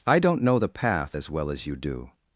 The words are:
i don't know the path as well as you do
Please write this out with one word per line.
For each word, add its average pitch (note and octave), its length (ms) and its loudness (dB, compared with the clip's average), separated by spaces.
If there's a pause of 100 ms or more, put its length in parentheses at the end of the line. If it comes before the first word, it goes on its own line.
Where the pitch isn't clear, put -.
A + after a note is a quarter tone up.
i C#3 100 6
don't F3 240 2
know B2 160 4
the G#2+ 140 2
path E2+ 460 -2
as C#2+ 120 -6
well D2+ 220 -2
as C#2+ 160 -6
you C#2+ 100 -4
do C2 360 -8 (240)